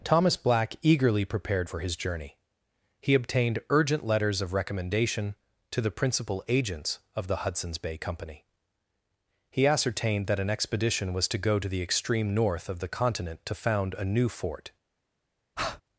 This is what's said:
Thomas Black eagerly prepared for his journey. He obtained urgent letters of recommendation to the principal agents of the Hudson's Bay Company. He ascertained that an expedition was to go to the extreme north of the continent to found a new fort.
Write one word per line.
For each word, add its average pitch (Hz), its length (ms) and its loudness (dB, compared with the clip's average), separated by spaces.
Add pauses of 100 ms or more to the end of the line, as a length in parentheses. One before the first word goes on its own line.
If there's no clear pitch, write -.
Thomas 170 320 4
Black 113 460 0
eagerly 127 440 6
prepared 92 440 -2
for 85 120 -8
his 90 160 -2
journey. 82 420 -6 (640)
He 139 120 2
obtained 120 460 2 (100)
urgent 151 360 2
letters 107 360 2
of 90 120 -4
recommendation 101 840 -2 (360)
to - 100 -2
the 107 100 0
principal 117 560 -2
agents 104 520 -2 (160)
of 98 120 -4
the 92 100 0
Hudson's 87 400 -6
Bay 82 200 -6
Company. 80 480 -8 (1040)
He 131 160 4
ascertained 113 640 0
that 101 120 0
an 98 120 0
expedition 107 600 -2
was 90 160 0
to - 80 -2
go 104 220 2
to 95 80 -4
the 92 140 -2
extreme 104 540 0
north 104 340 0
of 90 100 -6
the 92 80 -4
continent 95 580 -2
to 107 100 -4
found 101 400 0
a 101 100 -4
new 113 240 2
fort. - 420 -8 (1300)